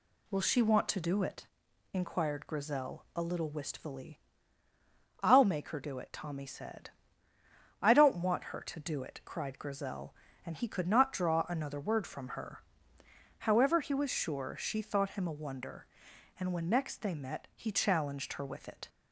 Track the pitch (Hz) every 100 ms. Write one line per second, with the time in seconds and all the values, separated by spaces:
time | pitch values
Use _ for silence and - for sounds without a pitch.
0 | _ _ _ 196 - 254 220 214 - 185
1 | 165 202 151 - - _ _ _ _ 185
2 | 180 - 156 147 - 151 143 139 131 143
3 | - - 170 175 156 151 135 - 156 135
4 | - - _ _ _ _ _ _ _ _
5 | _ _ 185 262 208 156 - 147 143 131
6 | 151 - 151 139 139 - 131 - - _
7 | _ _ _ _ _ - _ _ 208 240
8 | 294 175 180 175 - - - 160 160 147
9 | 127 - - - 139 139 147 139 135 135
10 | 135 - - _ - 160 226 - 170 220
11 | 269 - 175 160 - 165 151 143 156 220
12 | - - 127 - - - - _ _ -
13 | - - - _ - 214 269 330 - 269
14 | 285 - - 139 131 143 - 214 214 202
15 | 196 - 175 151 151 135 135 143 - _
16 | - - - - 185 175 165 240 269 -
17 | 202 156 135 156 - - 226 - - 175
18 | 147 139 - - 139 139 - - - _
19 | _